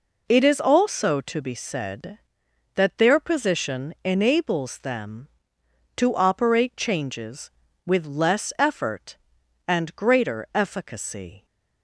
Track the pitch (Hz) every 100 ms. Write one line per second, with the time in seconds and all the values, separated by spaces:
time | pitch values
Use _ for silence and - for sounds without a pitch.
0 | _ _ _ 247 277 285 - 302 415 -
1 | 185 143 - 156 135 120 - 135 101 104
2 | 165 208 _ _ _ _ _ - 190 -
3 | 233 302 - 320 208 175 - 131 139 -
4 | 185 190 214 311 320 170 127 - 139 117
5 | 104 110 143 _ _ _ _ _ _ -
6 | 247 - 190 190 233 226 247 - - 175
7 | 139 120 110 127 - _ _ _ - 185
8 | 156 143 160 202 - - 294 - 117 107
9 | - - _ _ _ _ - 175 160 -
10 | 214 254 175 110 - - 202 202 - 110
11 | - 104 90 98 _ _ _ _